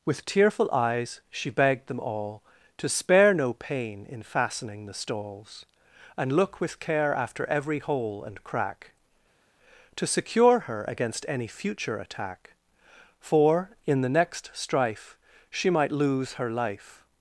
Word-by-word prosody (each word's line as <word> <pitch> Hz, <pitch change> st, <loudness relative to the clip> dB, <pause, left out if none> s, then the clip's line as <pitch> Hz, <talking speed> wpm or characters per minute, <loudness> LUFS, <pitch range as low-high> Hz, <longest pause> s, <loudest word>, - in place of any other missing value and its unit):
With 150 Hz, -3 st, -2 dB
tearful 210 Hz, +3 st, +4 dB
eyes, 120 Hz, 0 st, 0 dB
she -, -, -5 dB
begged 135 Hz, -2 st, +3 dB
them 135 Hz, -3 st, -6 dB
all 105 Hz, 0 st, -6 dB, 0.4 s
To -, -, -4 dB
spare 200 Hz, +3 st, +7 dB
no 135 Hz, -9 st, 0 dB
pain 115 Hz, -5 st, -7 dB
in 120 Hz, -6 st, -12 dB
fastening 110 Hz, -2 st, -3 dB
the 100 Hz, -, -14 dB
stalls, 105 Hz, +1 st, -8 dB, 0.5 s
And 130 Hz, -, -1 dB
look 190 Hz, +6 st, +2 dB
with 175 Hz, -3 st, -4 dB
care 150 Hz, -3 st, +1 dB
after -, -, -3 dB
every 150 Hz, 0 st, -1 dB
hole 115 Hz, -9 st, -4 dB
and 105 Hz, -2 st, -14 dB
crack, -, -, -5 dB, 1.0 s
To -, -, -2 dB
secure 240 Hz, +2 st, +5 dB
her 110 Hz, -, -7 dB
against 120 Hz, -5 st, -4 dB
any 125 Hz, -6 st, -4 dB
future 205 Hz, -, -5 dB
attack; -, -, -10 dB, 0.7 s
For, 160 Hz, +5 st, +4 dB, 0.2 s
in 140 Hz, -4 st, +2 dB
the 125 Hz, -, 0 dB
next 170 Hz, +4 st, +1 dB
strife, -, -, -2 dB, 0.3 s
She 190 Hz, -, +1 dB
might 150 Hz, -5 st, +2 dB
lose 135 Hz, -3 st, 0 dB
her 125 Hz, -3 st, -4 dB
life. 115 Hz, -3 st, -6 dB
135 Hz, 145 wpm, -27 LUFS, 115-155 Hz, 1.0 s, spare